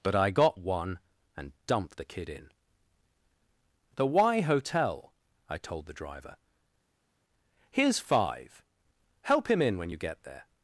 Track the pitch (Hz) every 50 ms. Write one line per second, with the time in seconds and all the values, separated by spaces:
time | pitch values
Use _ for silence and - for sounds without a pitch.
0 | - 98 98 98 95 101 95 147 147 160 - 95 87 92 92 87 85 92 92 -
1 | _ _ _ _ _ _ _ - 71 69 - _ _ - 127 107 90 - - -
2 | - - - 95 85 82 76 - - - _ _ _ _ _ _ _ _ _ _
3 | _ _ _ _ _ _ _ _ _ _ _ _ _ _ _ _ _ _ _ -
4 | 135 135 147 190 214 233 233 226 175 151 151 139 135 - - 170 147 104 78 -
5 | - - _ _ _ _ _ _ _ - 78 - - - 87 80 76 80 78 -
6 | 78 73 71 71 - - - _ _ _ _ _ _ _ _ _ _ _ _ _
7 | _ _ _ _ _ _ _ _ _ _ _ _ _ _ - - 277 277 226 -
8 | - - 151 117 98 73 60 62 64 - - - _ _ _ _ _ _ _ _
9 | _ _ _ _ - - 277 302 - - 233 180 147 120 101 90 85 87 85 80
10 | - 82 78 _ _ 67 67 67 - _ _ _